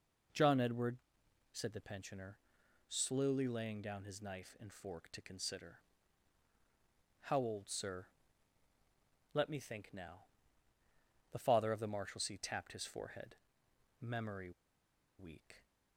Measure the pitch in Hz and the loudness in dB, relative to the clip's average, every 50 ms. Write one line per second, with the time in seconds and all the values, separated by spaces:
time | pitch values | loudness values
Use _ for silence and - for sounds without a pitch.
0 | _ _ _ _ _ _ - - 156 147 143 131 120 120 117 120 120 120 123 127 | _ _ _ _ _ _ 6 8 8 10 10 8 6 4 2 2 2 0 0 -2
1 | _ _ _ _ _ _ _ _ _ _ - - - 110 107 101 - - 107 98 | _ _ _ _ _ _ _ _ _ _ -6 -4 -4 -2 -4 -6 -8 -6 -8 -8
2 | 98 - 104 95 95 95 98 _ _ _ _ _ _ _ _ _ _ _ - - | -6 -8 -8 -8 -8 -10 -12 _ _ _ _ _ _ _ _ _ _ _ -2 0
3 | - - 131 131 139 139 135 135 135 127 120 113 113 110 107 104 101 107 101 98 | 0 2 4 4 4 4 4 4 2 2 2 0 0 -2 -2 -4 -4 -4 -4 -4
4 | 98 101 92 90 104 98 95 92 92 - - - 113 104 - - - 98 87 85 | -6 -8 -8 -6 -6 -6 -6 -6 -8 -12 -14 -14 -14 -12 -12 -8 -6 -6 -6 -6
5 | - - - - - - 95 92 - - 95 90 85 85 - - _ _ _ _ | -8 -10 -12 -12 -10 -12 -6 -4 -2 -2 -2 -4 -8 -12 -16 -20 _ _ _ _
6 | _ _ _ _ _ _ _ _ _ _ _ _ _ _ _ _ _ _ _ _ | _ _ _ _ _ _ _ _ _ _ _ _ _ _ _ _ _ _ _ _
7 | _ _ _ _ - - 147 139 127 113 110 101 98 - - - - 98 92 90 | _ _ _ _ 0 4 4 4 4 4 0 -2 -4 -4 -4 -4 -2 -4 -4 -6
8 | 92 - _ _ _ _ _ _ _ _ _ _ _ _ _ _ _ _ _ _ | -10 -12 _ _ _ _ _ _ _ _ _ _ _ _ _ _ _ _ _ _
9 | _ _ _ _ _ _ - 147 143 - 156 135 - - 113 104 98 - - 98 | _ _ _ _ _ _ 2 2 2 2 -2 -6 -6 -6 -8 -10 -10 -10 -10 -10
10 | 87 85 85 101 - _ _ _ _ _ _ _ _ _ _ _ _ _ _ _ | -10 -10 -12 -16 -20 _ _ _ _ _ _ _ _ _ _ _ _ _ _ _
11 | _ _ _ _ _ _ - - - - 120 110 107 110 110 101 113 104 104 101 | _ _ _ _ _ _ -8 0 6 8 8 8 8 4 0 0 0 -2 -2 -4
12 | 98 - - 104 - - 104 95 - - - 98 - - - 101 - - - - | -4 -6 -6 -6 -6 -6 -4 -6 -4 -2 -2 -4 -4 -6 -10 -8 -8 -6 -6 -8
13 | - - - - - - - _ _ _ _ _ _ _ _ _ _ _ _ _ | -8 -8 -8 -10 -12 -12 -14 _ _ _ _ _ _ _ _ _ _ _ _ _
14 | 117 117 120 117 113 107 101 95 92 90 87 _ _ _ _ _ _ _ _ _ | -6 -4 -2 -2 -2 -2 -4 -6 -8 -10 -12 _ _ _ _ _ _ _ _ _
15 | _ _ _ - 92 85 76 - _ _ - - - _ _ _ _ _ _ | _ _ _ -14 -12 -12 -12 -14 _ _ -20 -20 -20 _ _ _ _ _ _